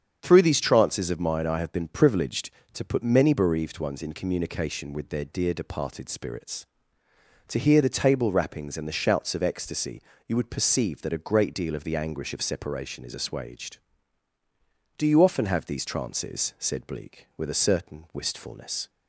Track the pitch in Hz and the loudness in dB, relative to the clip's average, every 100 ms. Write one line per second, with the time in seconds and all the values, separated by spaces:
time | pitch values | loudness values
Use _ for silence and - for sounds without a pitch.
0 | _ _ - 180 165 139 - 120 101 - | _ _ 8 8 8 2 6 6 6 2
1 | 87 80 85 80 80 82 82 90 82 - | -2 -2 0 0 0 -2 -2 -4 -6 4
2 | 147 101 69 - - _ _ - 107 - | 4 4 -2 -4 -10 _ _ -12 -4 -2
3 | 120 123 147 127 90 80 80 - 76 69 | 4 4 4 4 2 2 -4 -6 -8 -6
4 | 80 78 92 90 82 - 78 - 69 71 | -10 -6 -2 -2 -2 -4 -6 -6 -8 -10
5 | 71 76 71 - 87 85 80 - 69 - | -6 -6 -6 -2 -2 -2 -6 -6 -6 -8
6 | 65 - 65 58 - - - _ _ _ | -12 -10 -10 -10 -10 -14 -14 _ _ _
7 | _ _ _ _ _ 117 151 151 131 - | _ _ _ _ _ 0 6 6 6 2
8 | 135 135 117 90 73 - 73 78 78 - | 2 4 2 2 0 -6 -8 -8 -6 -2
9 | - 98 - 85 87 - - - - 57 | 2 2 0 -2 -2 -2 -8 -8 -8 -10
10 | _ _ - 117 117 - - 143 104 71 | _ _ -4 -4 -2 -4 0 0 0 -2
11 | 80 80 - 107 101 - 82 78 76 78 | -4 -4 2 2 2 -2 -4 -4 -2 -2
12 | 78 76 69 - - 71 73 67 67 - | -2 -4 -8 -6 -6 -4 -6 -6 -8 -12
13 | 62 60 - 73 62 60 - - _ _ | -12 -10 -6 -6 -8 -12 -16 -16 _ _
14 | _ _ _ _ _ _ _ _ _ - | _ _ _ _ _ _ _ _ _ -2
15 | 151 151 185 - 101 87 - 69 - - | 4 6 6 4 -2 -2 -2 -8 -6 -6
16 | 60 - - - - _ - 65 - 60 | -6 -8 -8 -6 -8 _ -6 -6 -8 -12
17 | 50 - _ - 71 - - 90 - 78 | -12 -20 _ -8 -6 -2 2 0 -2 -18
18 | 82 69 - - - 50 - - - _ | -12 -8 -8 -10 -14 -16 -10 -10 -10 _